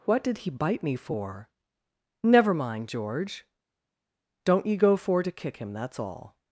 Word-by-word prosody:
"What 230 +4 +2
did 245 -4 -2
he 185 - -5
bite 150 +4 -2
me 140 -5 -2
for?" 100 -4 -8 0.7
"Never 230 -4 +8
mind, 115 -7 -5
George! 120 - -6 1.0
Don't 185 +2 +4
ye 215 -1 +1
go 200 -1 +6
for 185 -2 +1
to 180 0 -5
kick 155 -6 -9
him, 105 -3 -10
that's 115 +5 -9
all." 100 -7 -10
155 Hz, 165 wpm, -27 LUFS, -, 1.0 s, Never